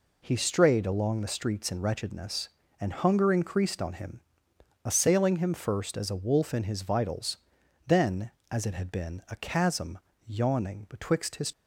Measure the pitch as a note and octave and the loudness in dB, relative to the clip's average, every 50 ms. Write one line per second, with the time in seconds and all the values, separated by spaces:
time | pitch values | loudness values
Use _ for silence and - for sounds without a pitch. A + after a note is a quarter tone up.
0 | _ _ _ _ - - C3 A2+ - - - - F3+ D#3 B2+ A2 F#2+ G2 G2 G2+ | _ _ _ _ -2 -2 -2 0 0 0 6 6 8 8 8 4 2 2 0 2
1 | G#2 G#2+ A2 A2 G#2 G2 - - - A#2+ G#2 G2+ - - F#2+ F2+ F2+ G#2 A2 - | 2 0 0 0 -2 -4 -6 -4 -2 -2 -2 -2 -4 -6 -4 -2 0 -2 -2 -2
2 | - G2 G2 E2+ F2 G2 - - - - _ _ _ _ _ _ G#2 G2+ - - | -4 -8 -8 -8 -8 -6 -6 -8 -8 -10 _ _ _ _ _ _ -4 -4 -2 2
3 | - F3+ G3 G3+ G3 G3 F#3+ F3+ E3+ - - G3 G3 F3+ - - F#2 E2 F2 - | 2 2 4 4 4 4 4 2 0 0 0 0 0 0 -2 -4 -6 -6 -6 -8
4 | F#2+ - - - _ _ _ _ _ _ _ _ - _ _ _ _ A2+ - - | -10 -10 -10 -16 _ _ _ _ _ _ _ _ -20 _ _ _ _ -2 0 2
5 | - E3 F3+ G3 F#3+ F#3+ F#3+ D#3+ F3 F3+ E3+ - - - G#2 G2+ F#2+ - - G#2+ | 4 4 4 6 4 4 2 2 0 -2 -2 -2 0 0 0 0 -2 -4 -6 -6
6 | G#2 - G2+ F#2 F#2+ A2+ C3+ D3+ D#3 - - A#2+ G2+ G2 A2 F#2 F#2+ F#2 G2+ A#2 | -4 -4 -4 -4 0 2 2 2 2 2 -2 -2 -2 -2 -4 -4 -2 0 0 0
7 | A#2 F#2 - F2 - - - _ _ _ _ _ _ _ _ _ _ - E3+ F#3 | 0 -2 -4 -6 -6 -8 -8 _ _ _ _ _ _ _ _ _ _ 4 4 4
8 | D#3+ G#2+ F#2 F#2 G#2+ A#2+ _ _ _ _ A#2+ A#2 G#2 A2 F#2 F2 F#2 F2+ - G2 | 4 2 0 -4 -6 -8 _ _ _ _ -4 -2 -2 -2 -4 -4 -6 -4 -4 -4
9 | E2+ E2 E2+ F#2+ - - A2+ - - - - E3 F3+ F3+ - - E2 E2 F2+ F#2 | -4 -4 -8 -10 -10 -14 -14 -12 -10 -2 0 2 2 2 0 -2 -6 -8 -10 -12
10 | _ _ _ _ _ A2 G#2 G#2 A#2+ B2+ C3+ B2+ G2+ F#2 G2+ G#2 G#2 _ - - | _ _ _ _ _ -8 -2 0 0 2 2 0 -2 -4 -6 -10 -12 _ -14 -14
11 | - - E3 D#3+ - - - - D3 - - _ _ | 0 0 0 0 0 -8 -6 -6 -8 -8 -8 _ _